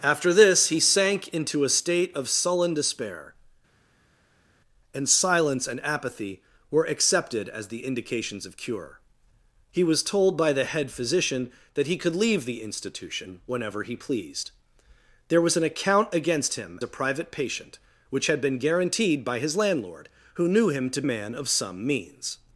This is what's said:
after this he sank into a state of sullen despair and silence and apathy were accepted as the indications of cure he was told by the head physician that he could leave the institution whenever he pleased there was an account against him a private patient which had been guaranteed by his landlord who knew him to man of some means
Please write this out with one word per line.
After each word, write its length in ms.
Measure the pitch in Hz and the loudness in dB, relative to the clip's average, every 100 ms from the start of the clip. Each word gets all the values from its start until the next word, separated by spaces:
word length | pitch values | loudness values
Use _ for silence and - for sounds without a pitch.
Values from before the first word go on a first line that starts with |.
after 300 | 139 147 180 | 2 2 4
this 360 | 175 208 170 - | 8 8 8 4
he 100 | 160 | 4
sank 480 | - 196 196 202 - | 4 4 2 0 -4
into 360 | 165 156 147 | -6 -2 0
a 60 | 135 | 2
state 460 | - - 175 180 | 2 2 0 0
of 120 | 143 123 | -4 -2
sullen 460 | - 175 180 175 | 0 0 2 0
despair 640 | 151 139 - 110 85 71 - - _ _ _ _ _ _ _ _ _ _ _ _ _ _ | 0 -2 -4 -8 -10 -16 -20 -20 _ _ _ _ _ _ _ _ _ _ _ _ _ _
and 160 | 139 139 | -6 0
silence 600 | - 185 175 151 131 127 | 2 4 4 4 0 -4
and 160 | 123 | -6
apathy 560 | 147 147 127 - 101 95 _ _ _ | -4 -2 -4 -6 -10 -10 _ _ _
were 180 | 147 165 | 0 0
accepted 600 | 147 - 185 - 113 98 | 0 2 2 0 -6 -6
as 200 | 117 107 | -10 -10
the 160 | 117 | -10
indications 600 | 131 123 - 117 110 101 | -6 -6 -4 -6 -6 -10
of 120 | 92 - | -12 -12
cure 420 | - 107 73 - _ _ _ _ _ _ _ | -8 -8 -8 -20 _ _ _ _ _ _ _
he 140 | - | 0
was 180 | 175 151 | 2 2
told 340 | - 208 190 156 | 2 2 4 4
by 140 | 160 | 2
the 140 | 135 | 2
head 260 | 127 160 131 | 0 -2 -4
physician 640 | - 120 175 - 131 123 - _ | -4 0 0 0 -2 -6 -10 _
that 120 | - 139 | -4 -2
he 100 | 175 | 0
could 200 | 175 170 | 0 2
leave 280 | 226 202 | 2 2
the 160 | 120 113 | -2 -8
institution 800 | 107 - 98 - 85 - 92 92 - | -8 -10 -10 -12 -10 -10 -10 -16 -8
whenever 360 | 123 110 101 | -4 -4 -6
he 120 | 104 | -8
pleased 560 | 117 - 123 78 - - _ _ _ _ - _ _ _ | -8 -4 -4 -4 -10 -10 _ _ _ _ -20 _ _ _
there 120 | 170 | 4
was 160 | 170 165 | 4 2
an 60 | |
account 500 | 160 160 190 202 208 | 0 -2 2 4 4
against 420 | 175 151 160 131 | 0 0 0 0
him 260 | - 92 87 | -4 -8 -8
a 60 | 123 | -10
private 420 | - 135 139 - | -4 -2 -2 -6
patient 480 | - 120 - - - _ _ _ | -6 -6 -6 -12 -20 _ _ _
which 160 | 135 - | -2 0
had 160 | 147 | 0
been 160 | 139 131 | 0 0
guaranteed 680 | 143 175 180 - 214 143 | 0 0 0 0 2 2
by 140 | 120 120 | -2 -4
his 180 | 151 170 | -2 0
landlord 520 | 208 165 95 78 - _ _ | 0 0 -4 -14 -20 _ _
who 140 | - 175 | -2 4
knew 220 | 208 214 | 4 4
him 200 | 139 127 | 2 -2
to 120 | 139 135 | -2 -2
man 280 | 113 104 | -2 -6
of 140 | 117 135 | -8 -2
some 360 | - 104 92 | -2 -2 -6
means 540 | 120 135 85 - - - _ | -2 -2 -4 -12 -12 -12 _